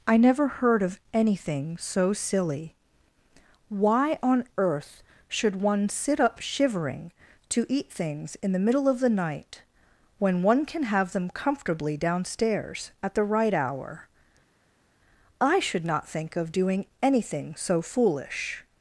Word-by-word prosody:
"I 225 0 +7
never 260 +5 +6
heard 240 -4 +3
of 190 +1 -2
anything 170 -8 0
so 185 +2 0
silly. 165 -7 -2 0.9
Why 225 +9 +2
on 255 -1 +3
earth 175 -7 -2 0.2
should 215 -5 0
one 205 +1 +1
sit 290 +7 0
up 235 - +3
shivering 170 - -2 0.4
to 235 -1 +1
eat 270 +3 -2
things 155 -4 -7
in 200 -2 -2
the 185 - 0
middle 265 +7 +3
of 265 -1 +3
the 255 - +4
night, 175 -9 -3 0.5
when 185 -3 +1
one 235 +9 +5
can 310 +2 -5
have 195 -6 +1
them 190 -3 -3
comfortably 170 - -2
downstairs 180 +6 -2
at 195 0 -4
the 215 - +3
right 215 0 +2
hour? - - -3 1.3
I 390 - +5
should 195 - -1
not 155 -2 -2
think 160 -1 -7
of 165 -1 -3
doing 190 +2 0 0.2
anything 200 - +1
so 170 -1 0
foolish." 170 - -1
200 Hz, 140 wpm, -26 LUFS, 170-235 Hz, 1.3 s, I